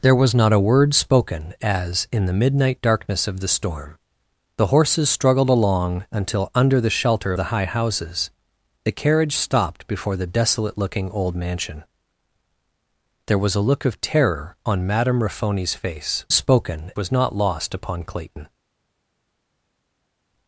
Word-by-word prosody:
There 130 0 +7
was 130 -1 +4
not 110 -3 +5
a 105 - +5
word 135 +8 +4
spoken 95 - +2
as, 90 -4 -1
in 110 -5 0
the 90 - -2
midnight 130 +5 +1
darkness 110 -5 0
of 95 -3 -6
the 95 - -6
storm, 75 -4 -2 0.6
the - - +2
horses 150 0 +4
struggled 130 0 +3
along 95 -6 +1
until, 100 -1 -3
under 130 +1 +4
the 115 - 0
shelter 110 -6 0
the 95 - -4
high 105 -5 -1
houses, 100 -8 -3 0.5
the - - 0
carriage 155 0 +1
stopped - - -1
before 100 -2 -4
the 90 -1 -5
desolate 110 +2 0
looking 95 -1 -4
old 95 -4 -3
mansion. 90 -3 -6 1.4
There 105 -2 +2
was 100 0 0
a 100 - 0
look 140 +8 0
of 125 -5 -2
terror 95 - 0
on 95 -5 -1
Madame 120 +4 +1
Raffoni's 100 -3 -2
face 80 -5 -5
spoken 90 -9 +2
was 100 -3 -4
not 130 -4 0
lost 100 -4 -2
upon 85 -2 -7
Clayton. 75 -2 -12
105 Hz, 145 wpm, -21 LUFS, 90-125 Hz, 1.4 s, There